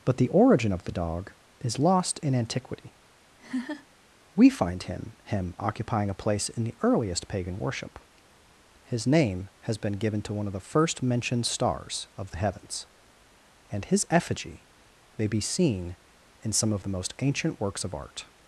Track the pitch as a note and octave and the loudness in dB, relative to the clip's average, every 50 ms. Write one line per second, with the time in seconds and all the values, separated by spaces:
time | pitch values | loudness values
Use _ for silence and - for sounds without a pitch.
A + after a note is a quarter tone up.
0 | _ - B2+ - B2+ - - F3 A#3+ C4+ A3 C3+ A2+ G#2+ F#2 F2 - - F#2 F#2+ | _ 0 4 4 2 4 6 6 8 8 8 6 4 2 0 0 -2 -6 -4 -2
1 | E2+ E2 E2 E2+ G2 - - - _ _ - - - B2 A2 - C#3 F3 F#3+ F#3 | -2 -2 -4 -4 -6 -10 -16 -20 _ _ -14 -6 -6 -4 0 2 4 4 4 4
2 | F3+ - - - - C#3+ C3 B2 A2+ A#2 - B2+ - - - - - - - - | 2 0 -6 -2 -2 0 2 2 0 0 -4 -6 -6 -6 -12 -12 -12 -20 -20 -20
3 | - - - _ - - - - - - - B3+ B3 - D4+ - - _ _ _ | -20 -20 -20 _ -20 -20 -20 -20 -12 -6 -6 -6 -4 -6 -10 -12 -12 _ _ _
4 | _ _ _ _ _ - - F3 A#3+ C4+ - - - F2 F2+ F2+ - - F2+ F2 | _ _ _ _ _ -4 6 8 8 8 8 4 -2 -2 -2 -6 -8 -8 -8 -8
5 | - G#2+ - - - - A#2 G2 F2+ F2 F2 - F#2+ G#2+ - - A2 - B2 G#2+ | -10 -12 -14 -18 -6 -2 -2 -2 -2 -4 -4 -2 -4 -4 -2 -4 -4 -2 0 0
6 | G#2 G2+ F#2+ - - A2 G#2 G2+ - - - - A2+ A2+ - - - A#3 C4 F3 | 0 0 -4 -2 -2 -2 0 0 -2 -6 -4 -4 -6 -6 -4 0 2 2 4 2
7 | A#2+ F#2+ E2+ - - - - G2 F2+ F#2 F2+ G#2 C3 C3+ - - - - - - | 2 0 -4 -6 -6 -4 -4 -4 -4 -4 -6 -4 -4 -4 -4 -6 -10 -12 -16 -20
8 | - _ _ - _ _ _ _ _ _ _ _ - _ _ - _ - B2+ A#2 | -20 _ _ -20 _ _ _ _ _ _ _ _ -20 _ _ -20 _ -6 -6 -2
9 | - B2+ D3 E3+ D3 G#2+ F#2 F2+ G2 - _ _ - - A2+ - - G#2+ G2+ F#2+ | 2 4 4 4 4 2 0 -4 -8 -10 _ _ -4 -4 -4 -2 -2 -4 -2 0
10 | A2 G#2+ G#2 G#2 - - G#2 G#2 G#2 G2+ F#2+ F#2+ - - - D3+ D#3+ E3 - - | -2 0 0 -2 -4 -4 -4 -4 -4 -4 -6 -8 -10 0 2 2 2 2 0 -2
11 | C3 B2 A#2+ B2 A#2 - B2+ A#2+ A2+ - - - C3 G#2+ D#2+ - - - - - | 0 0 0 0 0 0 -2 0 0 -2 -2 0 0 0 0 -2 -6 -10 -10 -10
12 | - - _ - G2 F#2+ - E2 G2+ G2 - - - - - - - - - - | -10 -12 _ -12 -10 -10 -4 -2 -2 -2 -2 -4 -12 -12 -12 -12 -12 -14 -20 -20
13 | - - _ _ - _ _ _ _ - - - - - - G2+ G2+ - F3+ G3+ | -20 -20 _ _ -20 _ _ _ _ -20 -20 -20 -12 -8 -8 -8 0 0 0 0
14 | - - D#3+ E3+ - - - - - - E2+ - - _ - - - - _ _ | 2 4 2 2 2 2 -4 -4 -4 -12 -14 -16 -20 _ -20 -20 -20 -20 _ _
15 | - - - - A2 G#2 A2+ G#2+ - - - - F#3 D3 G#2+ F#2 F2 F2 F2+ _ | -20 -14 -4 -2 -2 0 0 0 -2 -2 0 2 2 2 2 0 -4 -8 -10 _
16 | _ _ _ _ - - _ - - A2+ G#2 - - A2 G#2+ G2 - G2+ F#2+ F2+ | _ _ _ _ -20 -20 _ -10 -6 -2 0 2 2 2 0 0 -2 -4 -4 -4
17 | F2+ - - - C3 C#3 C#3 - - E3 - - G#2+ G2 - - - F2+ D#2+ D2 | -4 -6 -6 -2 0 0 0 0 -2 -4 -2 -2 -4 -4 -2 -4 -8 -6 -8 -8
18 | B1 - - - - - - - - | -10 -12 -14 -16 -16 -16 -20 -20 -20